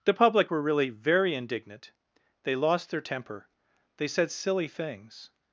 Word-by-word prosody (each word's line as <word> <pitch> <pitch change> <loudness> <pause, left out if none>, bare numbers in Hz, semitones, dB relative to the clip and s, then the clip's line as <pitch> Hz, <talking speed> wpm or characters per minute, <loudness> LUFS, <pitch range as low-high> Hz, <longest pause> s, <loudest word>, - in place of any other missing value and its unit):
The 200 - +6
public 215 -5 +5
were 160 -3 -1
really 145 -2 +2
very 160 - +2
indignant. 110 -4 -8 0.5
They 130 - 0
lost 165 +6 +1
their 160 - -3
temper. 120 -8 -9 0.5
They 150 - -2
said 165 +4 0
silly 190 -4 -1
things. 115 -9 -10
150 Hz, 150 wpm, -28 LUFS, 125-175 Hz, 0.5 s, The